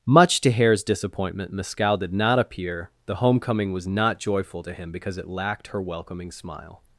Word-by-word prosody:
Much 180 +7 +8
to 135 - +5
Hare's 115 -4 +4
disappointment 95 -3 -4
Mescal 105 +2 0
did 95 -3 -6
not 110 +6 +3
appear; 90 -7 -4 0.2
the - - -5
homecoming 120 -5 +1
was 95 0 -6
not 110 +3 +1
joyful 95 -4 -3
to 85 +1 -11
him 85 -2 -12
because 90 +2 -8
it 95 - -9
lacked 100 +3 -5
her 100 - -6
welcoming 90 0 -9
smile. - - -14
100 Hz, 180 wpm, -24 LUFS, 90-110 Hz, 0.2 s, Much